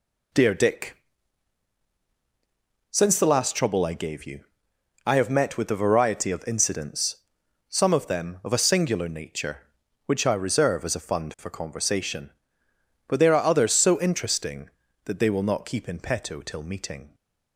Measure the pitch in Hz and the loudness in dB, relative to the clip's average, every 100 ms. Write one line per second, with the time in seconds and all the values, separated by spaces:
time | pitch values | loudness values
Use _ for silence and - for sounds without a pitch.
0 | _ _ _ - 120 95 117 - - - | _ _ _ 4 4 6 2 2 -14 -16
1 | _ _ _ _ _ _ _ _ _ _ | _ _ _ _ _ _ _ _ _ _
2 | _ _ _ _ _ _ _ _ _ - | _ _ _ _ _ _ _ _ _ 0
3 | 202 196 160 139 123 - 117 95 85 85 | 2 4 4 4 0 -2 0 2 0 -2
4 | 82 76 - 69 _ _ _ _ _ _ | -6 -8 -12 -14 _ _ _ _ _ _
5 | 117 135 113 135 139 - 110 101 101 110 | 0 0 2 0 0 -2 -4 0 4 4
6 | 120 101 95 87 - 113 - - 73 - | 2 0 -4 -4 -4 -2 -2 -2 -8 -4
7 | - - _ _ _ _ _ - 190 165 | -6 -6 _ _ _ _ _ 0 2 2
8 | - 90 87 90 - 120 - 185 160 101 | 0 -4 -4 -10 -2 0 2 2 2 -2
9 | 85 80 78 - 76 73 _ _ _ _ | -4 -8 -10 -8 -8 -10 _ _ _ _
10 | - - 131 104 95 - 143 85 82 90 | -4 0 0 0 0 2 2 0 -4 -6
11 | - 87 78 - 87 - 82 - - 98 | -4 -4 -4 -12 -14 -10 -10 -4 -2 -2
12 | - - 71 _ _ _ _ _ _ _ | -2 -8 -12 _ _ _ _ _ _ _
13 | - 135 165 156 127 156 113 - 185 175 | -6 4 4 6 4 4 4 4 4 4
14 | 180 170 - - 80 69 69 _ _ _ | 2 0 -2 -4 -4 -10 -16 _ _ _
15 | - 95 110 98 101 98 - 117 - 85 | -10 0 2 2 0 -2 -4 -8 -8 -10
16 | - 120 - 73 69 80 78 95 - 71 | -4 -4 -4 -12 -10 -10 -10 -10 -10 -12
17 | 71 _ _ _ _ | -14 _ _ _ _